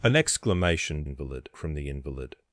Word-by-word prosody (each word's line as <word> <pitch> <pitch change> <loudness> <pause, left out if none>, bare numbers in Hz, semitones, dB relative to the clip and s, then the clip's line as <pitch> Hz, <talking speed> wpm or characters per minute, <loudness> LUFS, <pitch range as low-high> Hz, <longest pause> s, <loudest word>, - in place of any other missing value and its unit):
An 115 +4 +7
exclamation 90 - +4
invalid 70 -2 -9
from 80 -2 -6
the 70 -1 -6
invalid. 70 -2 -9
75 Hz, 140 wpm, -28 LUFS, 70-90 Hz, -, An